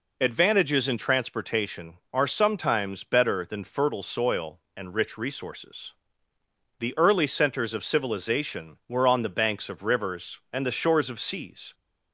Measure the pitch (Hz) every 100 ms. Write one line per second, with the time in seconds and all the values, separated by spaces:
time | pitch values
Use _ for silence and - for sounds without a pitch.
0 | _ _ 127 117 185 214 143 143 123 120
1 | - 131 120 113 - 113 104 - 82 82
2 | _ 127 139 - 214 214 156 110 101 95
3 | - 123 120 98 85 104 95 - 143 107
4 | - - 120 101 80 78 _ - 92 101
5 | 107 - 127 - 87 - - - - _
6 | _ _ _ _ _ _ _ _ - -
7 | 175 202 147 - 147 131 113 107 - 151
8 | 131 104 110 123 147 92 80 73 _ 123
9 | 127 127 110 90 110 101 - 90 101 120
10 | 101 90 - - _ 131 131 117 165 160
11 | 123 113 - 196 98 - - _ _ _
12 | _